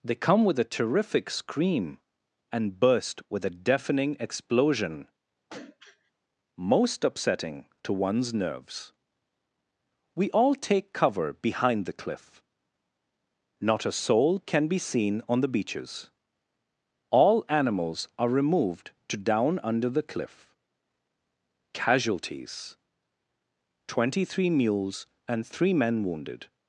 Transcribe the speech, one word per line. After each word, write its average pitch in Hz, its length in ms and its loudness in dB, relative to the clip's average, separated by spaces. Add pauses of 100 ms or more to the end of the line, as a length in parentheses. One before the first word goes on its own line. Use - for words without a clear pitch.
They 120 120 -2
come 214 300 4
with 170 120 4
a 120 60 2
terrific 123 640 0
scream 147 680 -2 (520)
and 107 280 -4
burst 123 500 2
with 101 160 -4
a 95 60 0
deafening 135 680 0
explosion, 110 880 0 (1500)
most 147 480 0
upsetting 85 640 -2 (180)
to - 80 -4
one's 107 420 0
nerves. 80 580 -6 (1200)
We 185 160 0
all 269 240 4
take - 360 -2
cover 98 400 0
behind 113 540 0
the 87 60 -6
cliff. - 500 -10 (1160)
Not 107 260 0
a 98 60 0
soul 143 480 2
can 151 260 0
be 175 140 0
seen 107 480 -2
on 123 140 2
the 139 60 0
beaches. 92 600 -6 (1000)
All 180 360 6
animals 101 600 0 (100)
are 120 220 0
removed 143 500 0 (200)
to 123 60 -2
down 113 460 0
under 113 280 0
the 143 120 0
cliff. - 540 -10 (1160)
Casualties, 104 1040 -4 (1080)
twenty 131 380 0
three 180 260 0
mules 104 560 0 (220)
and 113 180 -4
three 185 280 0
men 117 280 2
wounded. 78 480 -6 (180)